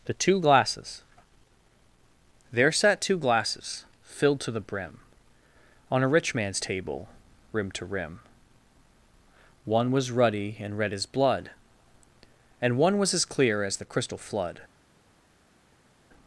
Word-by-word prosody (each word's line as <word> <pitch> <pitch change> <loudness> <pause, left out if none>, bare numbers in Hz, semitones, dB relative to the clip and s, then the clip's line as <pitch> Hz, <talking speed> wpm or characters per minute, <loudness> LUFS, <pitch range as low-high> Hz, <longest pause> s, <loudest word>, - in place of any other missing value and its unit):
THE - - -3
TWO 185 +2 +3
GLASSES 145 -6 +3 1.5
There 125 +6 +5
sat 205 +3 +4
two 195 -2 +1
glasses, 115 -7 -1 0.3
filled 145 -1 +1
to 130 - -5
the 115 - -5
brim, 100 - -9 0.9
On 130 - +2
a 130 - +3
rich 165 +5 +3
man's 100 -4 -2
table, 95 -2 -5 0.4
rim 100 -4 -4
to - - -7
rim. 90 -3 -8 1.4
One 115 +3 +1
was 130 -2 0
ruddy 110 -4 +1
and 105 +1 -8
red 105 -1 -1
as 100 0 -3
blood, 135 +3 0 1.1
And 120 0 +1
one 175 +8 +4
was 195 -2 +3
as 175 -3 +3
clear 110 -7 +1
as 100 0 -2
the - - -13
crystal - - -5
flood. - - -6
120 Hz, 130 wpm, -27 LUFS, 105-145 Hz, 1.5 s, There